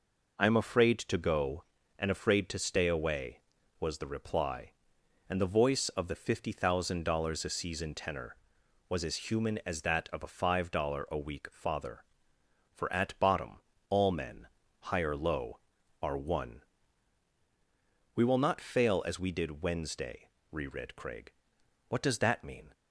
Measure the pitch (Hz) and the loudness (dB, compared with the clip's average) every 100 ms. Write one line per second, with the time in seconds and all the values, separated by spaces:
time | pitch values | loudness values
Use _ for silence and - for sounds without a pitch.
0 | _ _ _ - 101 113 - 123 117 113 | _ _ _ 2 4 4 4 6 6 6
1 | - 95 85 78 69 73 _ _ _ - | 0 0 2 2 0 -4 _ _ _ -4
2 | 101 95 - 101 92 98 - 95 87 82 | -2 2 4 4 2 -6 0 2 4 2
3 | 78 73 64 - _ _ _ _ 82 76 | 0 -2 -4 -12 _ _ _ _ -4 -4
4 | 71 69 - 85 71 62 - _ _ _ | -8 -8 -2 0 0 -4 -12 _ _ _
5 | _ _ _ 95 95 107 127 135 - - | _ _ _ 0 2 6 6 4 -2 -4
6 | 90 85 - 113 113 - 92 90 87 87 | -4 -4 -2 -2 -4 0 2 2 0 -2
7 | 82 80 80 78 90 - 85 80 78 76 | 0 0 0 -2 -6 -6 -6 -6 -6 -6
8 | - 69 60 - _ _ _ _ _ 90 | -8 -8 -10 -16 _ _ _ _ _ -2
9 | 80 - - 110 110 107 - 82 82 82 | -2 -6 -2 0 0 -2 -4 -4 0 0
10 | - 82 - - 92 90 87 85 73 71 | -2 -10 -10 -2 2 2 0 -2 -2 -4
11 | - 78 71 71 - - - 76 67 57 | -4 -6 -6 -10 -12 -6 -2 -2 -4 -14
12 | _ _ _ _ _ _ _ - - 92 | _ _ _ _ _ _ _ -8 -4 -2
13 | 98 - 95 92 60 50 _ _ _ 101 | -2 2 4 4 -2 -14 _ _ _ 4
14 | 98 82 62 55 - _ _ _ - 92 | 4 2 -6 -10 -20 _ _ _ -4 -2
15 | 78 73 85 73 58 - _ _ _ _ | 0 0 0 0 -4 -12 _ _ _ _
16 | 78 69 73 82 62 57 _ _ _ _ | -4 -4 -2 -2 -2 -12 _ _ _ _
17 | _ _ _ _ _ _ _ _ _ _ | _ _ _ _ _ _ _ _ _ _
18 | _ - 120 127 143 - - 127 117 92 | _ 0 2 4 2 0 -2 2 4 4
19 | - 92 92 85 82 73 87 85 76 - | 0 -4 -4 -2 -4 -2 -2 -2 -4 -6
20 | 64 57 - _ _ 78 69 65 62 - | -8 -10 -20 _ _ -8 -6 -8 -10 -10
21 | 67 57 - _ _ _ _ _ _ 123 | -10 -10 -16 _ _ _ _ _ _ -2
22 | 147 113 107 - 87 60 - _ _ | 0 2 2 2 -6 -14 -18 _ _